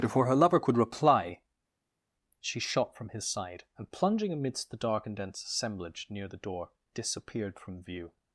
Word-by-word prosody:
Before 130 +1 +4
her 130 +1 +4
lover 170 +4 +8
could 130 -5 +3
reply, 115 -1 +4 1.0
she - - -3
shot - - 0
from - - -12
his 105 -3 -3
side, 90 -3 -6
and - - -13
plunging 210 0 +1
amidst 135 -4 -4
the 120 - -10
dark 110 -2 -1
and 105 -2 -8
dense 100 -1 -8
assemblage 95 -9 -4
near 100 -2 -9
the - - -14
door, 90 -4 -8 0.2
disappeared 105 -5 -4
from 90 -2 -14
view. 90 -2 -11
110 Hz, 175 wpm, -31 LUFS, 95-130 Hz, 1.0 s, lover